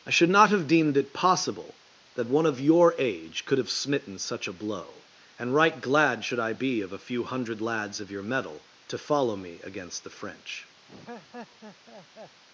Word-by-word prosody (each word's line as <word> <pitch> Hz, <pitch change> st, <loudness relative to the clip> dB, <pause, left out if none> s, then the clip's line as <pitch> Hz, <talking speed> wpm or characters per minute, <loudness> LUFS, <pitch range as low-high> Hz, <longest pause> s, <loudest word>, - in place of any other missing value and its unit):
"I -, -, -10 dB
should 170 Hz, +1 st, +5 dB
not 205 Hz, +3 st, +8 dB
have 195 Hz, -9 st, +1 dB
deemed 160 Hz, -3 st, +4 dB
it 140 Hz, 0 st, 0 dB
possible 185 Hz, 0 st, 0 dB, 0.4 s
that 120 Hz, -2 st, -4 dB
one 150 Hz, +5 st, +2 dB
of 145 Hz, -5 st, 0 dB
your 170 Hz, +4 st, +6 dB
age 80 Hz, 0 st, -4 dB
could 135 Hz, -, +1 dB
have 130 Hz, -, -2 dB
smitten 130 Hz, -9 st, -3 dB
such -, -, -5 dB
a -, -, -6 dB
blow, 105 Hz, -4 st, -10 dB, 0.3 s
and 120 Hz, +3 st, -4 dB
right 160 Hz, +1 st, +4 dB
glad 130 Hz, -5 st, +2 dB
should 125 Hz, -, -3 dB
I 110 Hz, 0 st, -2 dB
be 120 Hz, 0 st, -2 dB
of 95 Hz, -, -9 dB
a 100 Hz, -, -9 dB
few 120 Hz, +4 st, -6 dB
hundred 115 Hz, -4 st, -6 dB
lads 105 Hz, -3 st, -4 dB
of 100 Hz, -2 st, -12 dB
your 100 Hz, 0 st, -8 dB
mettle 130 Hz, +5 st, -5 dB, 0.2 s
to -, -, -7 dB
follow 135 Hz, -8 st, -1 dB
me 90 Hz, -3 st, -14 dB
against 95 Hz, -3 st, -11 dB
the -, -, -14 dB
French. -, -, -12 dB
125 Hz, 180 wpm, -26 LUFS, 105-150 Hz, 0.4 s, not